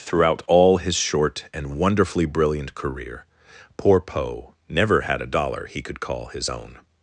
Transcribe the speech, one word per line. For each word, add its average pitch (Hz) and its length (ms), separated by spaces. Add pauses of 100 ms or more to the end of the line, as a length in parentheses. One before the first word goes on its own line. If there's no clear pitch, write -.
Throughout 82 440
all 90 300
his 85 180
short - 580
and 71 240
wonderfully 90 480
brilliant 76 480
career, 65 520 (520)
poor 98 240
Poe 62 540 (120)
never 87 340
had 69 200
a 64 60
dollar 65 400
he 71 160
could - 160
call 60 280
his - 220
own. 60 320 (240)